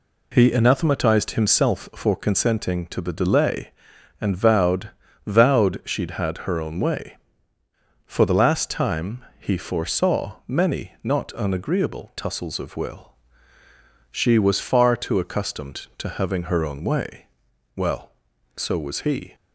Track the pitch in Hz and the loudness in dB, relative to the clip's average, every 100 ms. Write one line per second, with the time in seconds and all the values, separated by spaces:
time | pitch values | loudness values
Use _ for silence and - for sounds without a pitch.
0 | _ _ _ 123 120 123 120 139 156 139 | _ _ _ 4 6 6 4 4 2 2
1 | 117 110 - - 107 - 131 95 - - | 4 4 2 0 2 2 2 0 -6 -4
2 | 110 95 - 101 120 113 - 90 85 - | -2 0 0 0 0 0 -2 -4 -4 -6
3 | 87 82 92 127 151 50 - _ _ - | -6 -2 2 2 2 -4 -10 _ _ -20
4 | _ _ 104 92 113 107 90 92 104 _ | _ _ -4 2 4 6 4 2 -4 _
5 | _ _ - 104 127 135 98 85 - - | _ _ 2 6 6 6 2 0 -8 -6
6 | 85 - 82 82 - 85 78 85 147 156 | -4 -4 -4 -4 -4 -4 -4 -2 -2 -4
7 | - - _ _ _ _ _ _ _ _ | -8 -18 _ _ _ _ _ _ _ _
8 | _ - 95 92 127 156 - - 123 80 | _ 0 2 4 2 0 -6 -4 -2 -2
9 | 90 123 - _ - 92 - 87 82 - | -4 -8 -14 _ -4 -4 -2 -4 -2 -2
10 | 185 127 - - - 135 180 120 - _ | 0 0 -4 -12 -4 -2 0 -2 -8 _
11 | 113 139 - - 101 92 117 190 156 67 | -2 -2 -4 -4 -2 -2 -2 -2 -2 -6
12 | - - 92 - 85 - 69 - 69 50 | -12 -8 -8 -6 -8 -8 -8 -6 -6 -8
13 | - _ _ _ _ _ _ _ _ _ | -20 _ _ _ _ _ _ _ _ _
14 | _ - 123 117 98 98 - 127 123 120 | _ -2 2 4 4 0 0 4 4 2
15 | - 104 87 104 101 - 69 - - - | 0 -2 0 -4 -6 -8 -12 -12 -16 -10
16 | 87 - 92 92 80 85 78 71 90 147 | -10 -4 -2 -2 0 -2 -2 -4 -2 -2
17 | - - _ _ _ _ _ - 92 69 | -4 -12 _ _ _ _ _ -4 -2 -2
18 | - _ _ _ _ - - 87 71 - | -10 _ _ _ _ -12 -4 -4 -4 -4
19 | 151 127 - _ _ | -4 -4 -8 _ _